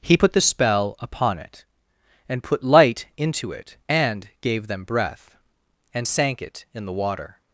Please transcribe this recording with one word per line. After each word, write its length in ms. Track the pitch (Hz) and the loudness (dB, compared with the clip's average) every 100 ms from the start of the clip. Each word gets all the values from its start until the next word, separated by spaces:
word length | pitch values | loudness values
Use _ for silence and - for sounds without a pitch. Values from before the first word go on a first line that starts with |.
He 160 | - 170 | 4 4
put 180 | 190 | 4
the 80 | 190 | 2
spell 540 | - - 117 104 101 - | 0 2 2 2 0 -6
upon 380 | - - 120 90 | -14 -2 -2 -2
it 280 | - - _ _ _ _ _ _ - | -10 -20 _ _ _ _ _ _ -8
and 160 | 127 | -8
put 200 | - 147 | -2 -2
light 440 | 131 143 139 113 - - | 6 8 8 2 -12 -6
into 360 | 156 147 107 | -4 -4 -8
it, 240 | 64 - - - | -10 -14 -20 -4
and 420 | 156 135 104 98 _ | 0 0 -4 -12 _
gave 260 | 123 113 107 | -4 -4 -4
them 160 | 98 | -8
breath, 480 | 92 117 95 - - _ _ _ _ _ _ | -4 -2 -2 -6 -20 _ _ _ _ _ _
and 140 | 120 120 | -8 -4
sank 340 | - 143 127 | -2 -2 -4
it 240 | 85 - - | -12 -16 -16
in 140 | 113 98 | -12 -8
the 60 | |
water. 440 | 92 98 92 73 - _ | -4 -4 -6 -10 -18 _